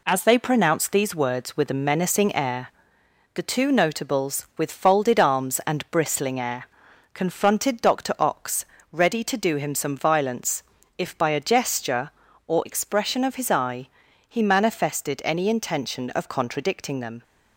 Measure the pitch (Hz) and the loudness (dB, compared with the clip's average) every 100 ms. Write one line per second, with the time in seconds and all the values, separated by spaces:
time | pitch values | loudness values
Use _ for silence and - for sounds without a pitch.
0 | - 185 - 247 - 247 165 151 - 196 | 0 2 4 4 4 4 4 2 2 0
1 | 208 165 131 127 - - 143 135 143 151 | 0 0 0 0 -4 -2 0 0 0 0
2 | 175 - 202 - 131 123 127 _ _ _ | 0 2 2 2 -2 -4 -10 _ _ _
3 | _ _ _ - - - 277 254 160 - | _ _ _ -10 -4 -2 2 4 4 0
4 | 143 139 135 - - - 160 - 190 196 | -2 -2 -2 -6 -10 -6 -6 2 4 6
5 | 214 226 156 131 131 - - 151 - 170 | 4 4 4 2 -2 -4 -2 -4 -2 -2
6 | 143 - 135 131 123 123 - _ - _ | 0 -2 -4 -4 -6 -8 -12 _ -20 _
7 | _ - 185 - 202 214 277 233 196 - | _ -4 -4 2 2 4 0 2 2 2
8 | - - 151 - - - - - _ 151 | -4 0 0 0 -8 -8 -8 -20 _ 0
9 | 175 226 226 233 185 147 147 139 151 139 | 0 0 -4 -2 0 0 -2 -4 -4 -2
10 | 156 156 135 123 - - _ _ _ - | 2 2 0 -4 -6 -6 _ _ _ -10
11 | 175 - 156 147 - 240 233 - - 123 | -10 -2 0 0 2 2 2 -4 -2 -2
12 | 143 _ _ _ - 165 - - - 208 | -4 _ _ _ -2 -2 -2 -8 -2 -2
13 | 202 254 262 254 247 165 127 123 131 _ | -2 -2 -4 -4 -2 0 0 -6 -12 _
14 | _ _ _ 233 208 190 220 - 160 - | _ _ _ -2 2 4 2 0 -2 -2
15 | - 135 - 165 196 226 - 156 123 - | -6 -4 -4 -2 0 -2 -2 -4 -4 -6
16 | 123 - - - 123 - 165 - - 135 | -4 -6 -4 -4 -4 -2 -4 -6 -8 -6
17 | 120 117 _ _ _ | -8 -12 _ _ _